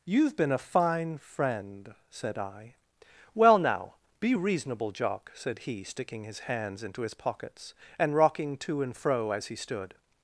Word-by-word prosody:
"You've 265 - +3
been 155 -5 +2
a 130 - +4
fine 165 +1 +1
friend!" 100 -9 -4 0.2
said - - -6
I. 105 +4 -9 0.6
"Well 225 -1 +10
now, 170 - -1 0.2
be 235 +4 +3
reasonable, 140 - 0
Jock," - - -4
said - - -6
he, 95 - -7
sticking 115 +1 -8
his 110 -1 -11
hands 110 -4 -5
into 110 +3 -8
his 110 - -5
pockets - - -7 0.2
and 150 -2 +2
rocking 155 -2 +4
to 150 -5 -3
and 125 -4 -4
fro 115 -6 0
as 100 0 -3
he - - -9
stood. - - -7
135 Hz, 165 wpm, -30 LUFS, 110-165 Hz, 0.6 s, Well